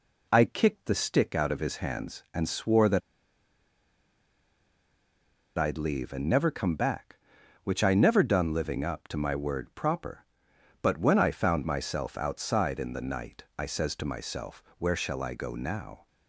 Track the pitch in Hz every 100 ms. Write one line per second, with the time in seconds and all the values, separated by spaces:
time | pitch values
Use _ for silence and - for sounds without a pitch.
0 | _ _ _ 117 117 - 214 - - 98
1 | - - - 82 76 71 73 - 76 57
2 | - - _ 90 82 - - 110 107 95
3 | _ _ _ _ _ _ _ _ _ _
4 | _ _ _ _ _ _ _ _ _ _
5 | _ _ _ _ _ 87 78 73 78 69
6 | 62 67 76 127 160 - 95 78 127 107
7 | _ - _ _ _ _ - 95 101 95
8 | 170 233 131 95 82 80 76 64 80 76
9 | - 76 73 71 71 67 60 - 151 170
10 | - - _ _ _ _ _ _ 104 80
11 | 107 202 92 - 95 82 71 71 - 73
12 | 64 - 73 - - 110 82 69 62 62
13 | 64 65 58 - - - 73 - 78 -
14 | 73 60 - - 50 - _ _ 85 85
15 | - 67 64 62 64 58 67 104 52 52
16 | _ _